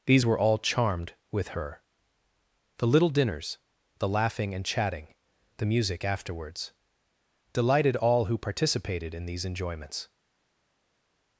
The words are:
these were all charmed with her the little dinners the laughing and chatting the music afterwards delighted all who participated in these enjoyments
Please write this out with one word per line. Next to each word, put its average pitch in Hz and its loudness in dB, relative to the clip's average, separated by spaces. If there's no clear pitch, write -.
these 131 6
were 113 4
all 110 4
charmed 92 -2
with 101 -2
her 73 -8
the 123 0
little 156 6
dinners 123 -2
the 101 -2
laughing 104 0
and 95 -6
chatting 90 -4
the 110 -2
music 104 0
afterwards 85 -6
delighted 131 4
all 117 4
who 110 0
participated 92 -2
in 87 -6
these 87 -6
enjoyments 87 -6